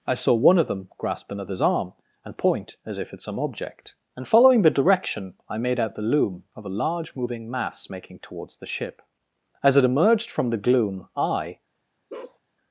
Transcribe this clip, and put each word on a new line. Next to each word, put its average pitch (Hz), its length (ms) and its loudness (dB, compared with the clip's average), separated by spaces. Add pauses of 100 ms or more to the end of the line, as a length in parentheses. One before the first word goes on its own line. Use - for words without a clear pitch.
I 131 80 0
saw 127 180 2
one 143 240 6
of 151 100 2
them 98 300 -6
grasp - 340 -6
another's 98 300 -6
arm 135 320 0 (320)
and 107 120 -12
point 131 400 -2 (100)
as 104 100 -6
if 95 160 -8
at - 80 -14
some 101 160 -6
object, - 560 -8 (220)
and 131 120 -10
following 240 360 6
the 165 80 8
direction 135 640 0 (120)
I 107 120 -6
made 123 200 0
out 113 140 -2
the - 80 -8
loom 107 420 0 (120)
of 104 100 -14
a 95 100 -6
large 160 420 -4
moving 117 340 -6
mass 120 400 -6
making 95 320 -12
towards - 380 -12
the - 80 -14
ship. - 360 -8 (640)
As 139 140 6
it 127 80 6
emerged 170 440 2
from 127 200 -2
the 113 80 0
gloom 101 580 0
I 110 440 -4 (1120)